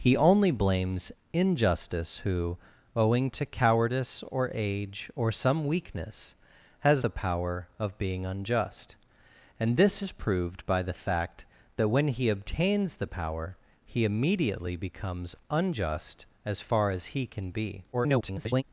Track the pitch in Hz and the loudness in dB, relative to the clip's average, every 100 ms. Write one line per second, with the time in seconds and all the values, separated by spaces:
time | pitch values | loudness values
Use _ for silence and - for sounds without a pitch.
0 | 123 123 156 208 202 117 98 92 92 92 | 6 6 6 6 4 4 2 4 0 -2
1 | - - _ 165 190 156 107 85 - 85 | -4 -10 _ 0 2 4 4 2 -2 -4
2 | 82 - 101 90 85 87 - _ _ 117 | -4 -4 -2 0 -2 -4 -12 _ _ 0
3 | 110 120 131 - 143 - 117 113 117 127 | 2 2 0 -4 -6 2 4 4 2 0
4 | 123 - - 135 127 - 104 101 101 101 | -4 -6 -6 -2 -2 -2 -2 -2 -4 -8
5 | - - 113 - 127 156 143 175 - 95 | -10 -2 0 2 2 2 0 -2 -4 -8
6 | 82 - - - _ - _ _ 143 147 | -8 -8 -10 -10 _ -20 _ _ 4 4
7 | 123 - 95 87 87 87 87 - 104 - | 2 -2 -2 0 -2 -4 -8 -6 -6 -4
8 | 95 92 92 95 98 120 95 - - - | -4 -2 -4 -4 -2 -2 -2 -8 -14 -16
9 | _ _ - - - _ 113 123 202 - | _ _ -20 -20 -20 _ 0 4 4 4
10 | 196 - - 92 87 90 - 92 90 90 | -6 -4 0 0 0 -4 -2 0 0 -4
11 | - 87 85 - - - _ - 107 127 | -2 -2 -2 -8 -20 -20 _ 0 2 2
12 | 151 117 120 101 - - 185 208 190 - | 2 0 0 0 -2 0 2 2 0 -4
13 | 95 - 80 80 82 - _ _ - 120 | -6 -4 -4 -4 -6 -10 _ _ -6 0
14 | 110 107 143 196 127 95 87 87 92 - | 0 2 0 2 0 0 -4 -4 -6 -6
15 | 95 90 87 - _ 151 190 127 82 78 | -6 -6 -8 -10 _ -2 0 0 -2 -2
16 | - - - _ 104 101 - 110 104 92 | -6 -12 -16 _ -6 -6 0 2 2 0
17 | - 139 123 - 95 110 107 92 - 123 | -4 -6 -6 -6 -6 -4 -6 -8 -6 -2
18 | 127 135 - 95 - 131 - | 2 0 0 -6 -2 -2 0